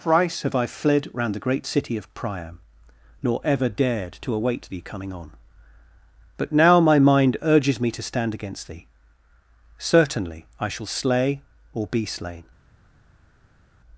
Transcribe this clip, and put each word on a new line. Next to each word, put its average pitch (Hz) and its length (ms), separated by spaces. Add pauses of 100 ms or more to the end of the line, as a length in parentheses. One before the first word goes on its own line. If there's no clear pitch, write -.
Thrice 170 400
have 139 140
I 131 100
fled 147 480
round 117 220
the 104 100
great 131 220
city 135 320
of - 160
Priam, 87 460 (640)
nor 120 220
ever 139 240
dared 113 540
to 123 120
await 120 360
thee 92 100
coming 95 320
on; 85 240 (1000)
but 139 160
now 170 260
my 156 200
mind 139 420
urges 139 400
me 120 100
to - 100
stand 117 320
against - 360
thee: 85 180 (920)
certainly 107 720 (100)
I 107 120
shall 107 160
slay, 131 580 (300)
or 107 120
be 113 200
slain. 87 400 (1500)